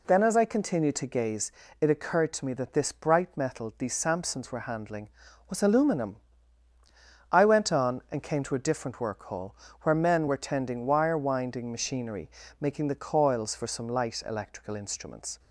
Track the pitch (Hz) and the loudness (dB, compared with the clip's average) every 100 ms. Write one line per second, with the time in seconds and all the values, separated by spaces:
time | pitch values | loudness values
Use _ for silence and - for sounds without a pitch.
0 | - 185 220 220 220 214 196 175 151 143 | 4 4 6 4 2 0 0 2 2 0
1 | 135 127 113 107 - - - - 156 147 | -4 -2 -2 -4 -6 -10 -20 0 2 2
2 | - 170 156 - 135 127 123 151 135 - | 0 0 0 -2 -6 -6 -2 0 -2 -2
3 | 156 165 180 - 131 - 110 - 127 - | 4 4 4 -4 -4 -4 -10 -6 -6 -2
4 | 165 170 165 135 120 120 110 113 104 107 | 0 -2 -2 -8 -8 -8 -6 -8 -8 -10
5 | 107 _ - - - 190 202 233 294 170 | -12 _ -20 -20 -12 2 4 6 4 2
6 | 107 104 _ _ _ _ _ _ _ _ | -2 -8 _ _ _ _ _ _ _ _
7 | - - _ 175 208 214 208 156 123 127 | -20 -20 _ 4 6 6 4 2 2 -2
8 | - 147 - 147 135 135 156 151 139 - | -6 -8 -4 -4 -2 -2 -2 -2 -4 -4
9 | 113 98 - 95 95 - - - 160 156 | -6 -6 -8 -8 -8 -14 -20 -4 0 2
10 | 170 170 151 139 - 139 127 120 120 151 | 4 2 2 -2 -2 -4 -2 -4 0 2
11 | 160 165 139 131 127 123 120 117 - 131 | 2 0 0 -2 -4 -6 -8 -6 -4 -4
12 | 117 101 73 - - - 147 - 151 139 | -6 -8 -10 -18 -20 -4 -4 -2 -2 -4
13 | - 156 143 120 110 - 120 - 117 123 | 0 4 4 2 -2 -6 -8 -6 -4 -2
14 | 117 - - 110 98 - - 104 101 - | -2 -4 -6 -6 -8 -14 -10 -10 -8 -10
15 | 73 57 - - _ | -10 -12 -14 -14 _